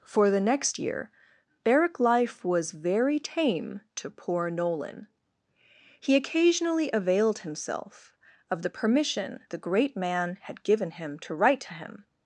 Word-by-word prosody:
For 205 -2 +4
the 200 0 +3
next 260 +9 +1
year, 460 +10 -5 0.5
barrack 300 +9 +4
life 240 0 +3
was 175 -3 0
very 205 - +1
tame 255 -9 -2 0.2
to - - -6
poor 175 -1 -3
Nolan. 170 +5 -4 0.9
He 270 -2 +3
occasionally 330 +2 +3
availed 215 +2 +2
himself 155 -6 -9 0.3
of - - -4
the - - -2
permission 265 +2 0
the 170 - -8
great 230 +11 0
man 180 0 -2
had - - -14
given 205 -5 +2
him 155 -3 -10
to 165 - -8
write 265 - +4
to - - -11
him. - - -14
220 Hz, 140 wpm, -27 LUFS, 175-275 Hz, 0.9 s, For